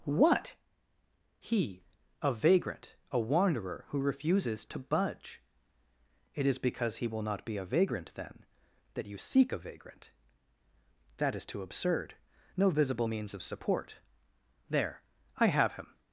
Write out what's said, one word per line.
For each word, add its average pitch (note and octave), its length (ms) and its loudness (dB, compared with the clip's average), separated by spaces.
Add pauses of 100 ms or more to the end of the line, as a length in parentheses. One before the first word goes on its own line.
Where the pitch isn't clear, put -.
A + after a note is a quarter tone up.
What! F#3 520 2 (840)
he B2+ 440 -2 (400)
a C#3 100 2
vagrant, C#3+ 640 2 (160)
a C3+ 80 2
wanderer, A#2+ 720 0
who C#3+ 100 -2
refuses C#3 680 0
to - 140 -10
budge? D#3 640 -4 (920)
It C#3+ 120 -2
is C3+ 120 2
because A#2+ 400 -2
he A#2+ 100 -2
will A2 160 -4
not G#2+ 220 -4
be G#2+ 120 -4
a F#2+ 80 -4
vagrant, A#2+ 500 0
then, - 300 -12 (480)
that A2 140 -6
you G2+ 100 -8
seek - 340 4
a G#2 60 -2
vagrant. E2+ 540 -14 (1040)
That C#3 180 0
is G2 100 -4
too G2+ 180 -6
absurd. G#2 520 -2 (400)
No F#3+ 140 4
visible C3 380 2
means G#2+ 280 -4
of F#2+ 100 -6
support: - 540 -4 (720)
there A#2+ 340 -2 (340)
I A3+ 100 4
have C3+ 260 2
him. - 220 -14 (180)